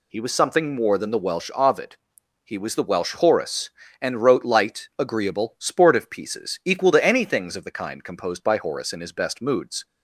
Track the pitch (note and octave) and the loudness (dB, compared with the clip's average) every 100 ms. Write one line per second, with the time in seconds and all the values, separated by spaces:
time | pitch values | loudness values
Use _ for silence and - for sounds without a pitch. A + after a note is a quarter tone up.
0 | _ G#2+ B2 - D3+ E3 D#3 C3+ A2 G2 | _ -10 -6 0 2 2 -2 -2 0 2
1 | G#2 A2+ F2+ E2+ - - C3+ B2 - - | 0 -2 -2 -4 -6 2 2 2 -10 -18
2 | _ _ _ _ _ G2+ G#2+ - A2 F#2 | _ _ _ _ _ -8 -4 -4 0 0
3 | E2+ - E3+ A2+ - - - _ - _ | -2 2 4 4 0 -8 -10 _ -20 _
4 | C3 A#2+ B2 B2+ B2 A2+ G#2 - - - | -6 2 4 4 4 2 2 -6 -14 -6
5 | C3+ A2+ G2 F#2 A2+ _ - - F3 D3 | -4 -2 -2 -2 -4 _ -6 6 6 6
6 | - - D2 - - - F3+ F#3 F#3 D3+ | -2 -14 -12 -12 -10 -6 -2 2 4 4
7 | E3 B3 G3+ B2 F2+ F#2 F2 - E2 C#2 | 4 2 0 -4 -4 -10 -12 -10 -10 -10
8 | - F2+ F#2 F2+ A2 A2 E2+ C#2 - E2+ | -14 -10 -8 -4 -2 0 -2 -6 -8 -10
9 | F2 - E2+ - B2+ A2 C#2+ - - _ | -10 -6 -6 -4 -4 -4 -4 -12 -14 _